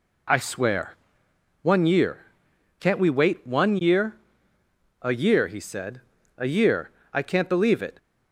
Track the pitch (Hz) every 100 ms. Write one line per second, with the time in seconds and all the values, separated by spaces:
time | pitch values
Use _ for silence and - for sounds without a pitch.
0 | _ _ - 143 - - 120 95 - -
1 | _ _ _ _ _ _ 151 196 165 185
2 | 101 - - _ _ _ _ _ 180 196
3 | 180 131 165 170 127 127 196 196 175 180
4 | 214 - _ _ _ _ _ _ _ _
5 | 127 120 185 196 92 101 - 101 95 127
6 | _ _ _ - 127 214 214 95 - _
7 | _ 139 139 185 180 180 226 196 92 -
8 | _ _ _